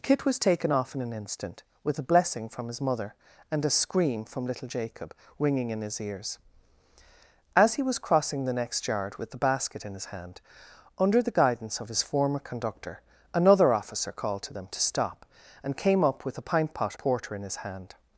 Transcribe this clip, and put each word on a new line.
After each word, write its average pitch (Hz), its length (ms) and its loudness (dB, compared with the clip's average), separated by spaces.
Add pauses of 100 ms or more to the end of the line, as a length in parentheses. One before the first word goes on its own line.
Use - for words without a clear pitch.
Kit - 240 2
was 269 140 2
taken 175 320 2
off 131 240 0
in 135 60 -4
an 117 120 -6
instant, 104 480 -8 (220)
with 147 160 -2
a 143 40 -6
blessing 147 460 2
from 117 180 -8
his 120 140 -8
mother, 117 320 -2 (380)
and 151 120 0
a 151 60 0
scream 139 560 0
from 127 220 -6
little 123 200 -6
Jacob, 113 460 -8 (240)
ringing 139 320 0
in 110 120 -4
his 107 200 -6
ears. 101 380 -8 (1160)
As 214 200 6
he 277 80 -2
was 254 160 -2
crossing 147 460 0
the 127 80 -2
next 120 340 -4
yard 101 320 -2
with 117 100 -6
the - 80 -14
basket 135 480 -2
in 104 80 -8
his 98 120 -10
hand, 90 360 -12 (560)
under 202 240 4
the 226 160 -2
guidance 123 420 2
of 107 80 -8
his 110 140 -2
former 139 380 0
conductor, - 600 -8 (340)
another 175 380 8
officer - 380 -2
called 101 320 -4
to - 100 -12
them 95 180 -10
to - 80 -10
stop, - 440 -2 (400)
and 139 140 -4
came 190 260 4
up 135 220 0
with 131 140 -6
a - 80 -14
pint 160 260 0
pot - 240 -2
porter 123 360 -2
in 101 80 -6
his 98 140 -8
hand. 95 380 -10 (240)